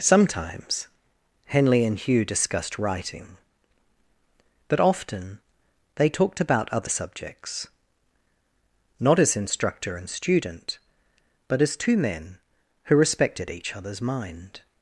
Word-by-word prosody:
Sometimes 180 - +3 0.6
Henley 130 -4 +4
and 110 -2 -1
Hugh 120 +2 +2
discussed - - -1
writing, 95 -3 -6 1.3
but 150 - +2
often 105 - 0 0.6
they 150 +2 +5
talked 190 +4 0
about 150 -6 +1
other - - -3
subjects, - - -6 1.3
not 145 +8 +5
as 160 -10 +6
instructor 100 -3 -3
and 90 +1 -12
student 165 - -2 0.7
but 130 +1 0
as 150 0 +3
two 240 -1 +2
men 90 - -3 0.5
who - - +4
respected 155 +2 +3
each 85 0 -7
other's 100 0 -10
mind. 95 -8 -7
120 Hz, 110 wpm, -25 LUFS, 95-155 Hz, 1.3 s, as